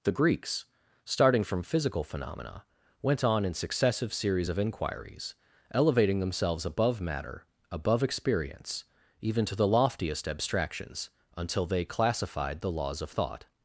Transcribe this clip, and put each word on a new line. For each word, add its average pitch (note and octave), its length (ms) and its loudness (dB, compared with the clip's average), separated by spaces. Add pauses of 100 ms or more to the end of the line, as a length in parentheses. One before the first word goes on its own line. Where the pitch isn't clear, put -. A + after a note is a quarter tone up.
The G#2 80 2
Greeks, - 540 0 (400)
starting B2+ 380 4
from F#2 180 0
physical C#3 420 -2
phenomena, C2 640 -8 (380)
went C3+ 200 2
on A2 220 4
in F2+ 80 0
successive A#2+ 580 0
series F#2 380 0
of E2+ 100 -2
inquiries, - 800 -4 (360)
elevating A#2 480 4
themselves F2+ 440 0
above A2 380 0
matter, D2 440 -6 (240)
above G#2+ 320 2
experience, - 840 -2 (340)
even A2 260 0
to G2 120 -4
the G#2 100 4
loftiest G#2 600 2
abstractions, - 840 -4 (260)
until F2 300 -2
they F2 180 0
classified E2 760 -2
the F#2+ 100 -2
laws D2+ 320 -4
of D2 80 -8
thought. - 380 -4 (180)